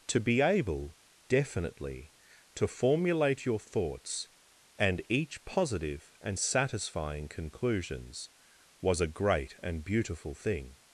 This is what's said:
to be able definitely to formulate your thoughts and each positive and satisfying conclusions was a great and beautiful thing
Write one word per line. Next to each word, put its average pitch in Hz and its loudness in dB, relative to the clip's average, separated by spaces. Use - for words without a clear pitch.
to - 2
be 120 4
able 98 2
definitely 76 -2
to 104 2
formulate 151 2
your 113 2
thoughts - -4
and 95 2
each 143 -2
positive 82 -2
and 95 -4
satisfying 78 -2
conclusions 80 -4
was 90 2
a 85 4
great 80 0
and 82 -4
beautiful 92 -2
thing 71 -4